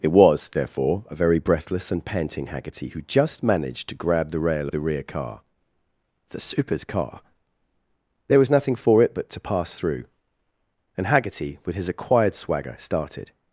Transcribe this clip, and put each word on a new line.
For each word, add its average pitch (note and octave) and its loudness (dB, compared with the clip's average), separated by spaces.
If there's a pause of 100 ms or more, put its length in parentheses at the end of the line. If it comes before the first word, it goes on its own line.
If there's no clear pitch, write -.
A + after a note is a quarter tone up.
It D#2+ 0
was, E2+ 8
therefore, C#2 -2
a D2+ -12
very E2+ 2
breathless F2 -2
and F2 -4
panting D#2 -6
Haggerty - -10
who D#2 -10
just - -2
managed D#2+ -2
to - -12
grab E2 -2
the D#2+ -4
rail D#2 -2
of C#2+ -6
the D2+ -4
rear D2 -4
car B1 -10 (880)
the - -12
super's - -4
car! - -6 (1040)
There C#3 6
was C3 4
nothing C#3 2
for A2+ 6
it - 0
but - -6
to - -12
pass F2+ -4
through C#2 -4 (880)
and F#2+ -4
Haggerty, G2+ -2
with F2 -4
his F2+ -4
acquired G#2+ 2
swagger, C2+ -6
started. - -6 (200)